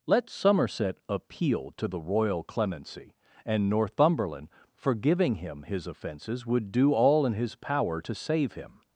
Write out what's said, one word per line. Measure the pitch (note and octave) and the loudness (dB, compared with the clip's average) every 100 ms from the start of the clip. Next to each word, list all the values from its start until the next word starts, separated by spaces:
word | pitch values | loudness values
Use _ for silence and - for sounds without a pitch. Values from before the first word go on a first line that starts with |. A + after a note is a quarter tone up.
| - | 4
Let | A3 A#3 | 2 2
Somerset | - F#3+ G3 A#2 - G2+ - - | 0 4 4 2 0 -2 -2 -4
appeal | G2+ _ - E3 F#2+ C2+ - | -4 _ -2 0 0 -2 -6
to | G#2+ | -4
the | F2 | -4
royal | D#2+ G#2 A2 F2+ | -2 0 2 0
clemency, | - - G2+ D#2 C#2 - - _ _ - | -2 -2 -2 -2 -10 -16 -16 _ _ -14
and | - A2 G2+ | -2 0 2
Northumberland, | G#2+ A2 - D#3 D3 F#2 D2 D2+ _ _ | 2 0 4 4 4 -2 -6 -12 _ _
forgiving | _ C#3 A2+ B2+ F3 E3 | _ -2 0 2 2 2
him | F#2+ E2+ D2 | 0 -6 -10
his | - F#2+ E2+ | -6 -6 -6
offences, | D#2+ F2 D2 - B2 | -8 -10 -8 -8 -6
would | A#2 B2 G2+ | 0 -2 0
do | A#2 C#3 | 2 4
all | A#2+ B2+ D3+ | 6 4 4
in | C3+ | 2
his | G#2 A#2 | 0 -4
power | - - C#3+ G2+ D#2+ | -6 -4 -2 0 -2
to | - | -4
save | A2 - D#3+ C3+ | -8 -2 -2 -2
him. | E2 A#1+ - _ | -6 -14 -18 _